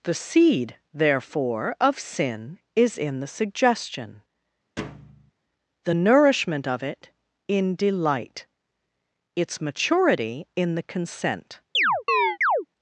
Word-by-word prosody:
The 170 - -2
seed, 320 - +3
therefore, 140 -6 -1
of 270 +2 +3
sin 120 - -5 0.2
is 235 -1 +3
in 140 -3 -4
the 140 - -7
suggestion, 195 - -2 1.6
the 170 -1 0
nourishment 190 - +4
of 125 0 -3
it 145 +5 -9 0.4
in 190 -2 0
delight, 170 - -2 0.9
its 175 -2 -4
maturity 155 - +1
in 175 -2 -1
the 165 - -3
consent. 175 0 -6
170 Hz, 95 wpm, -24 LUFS, 135-200 Hz, 1.6 s, nourishment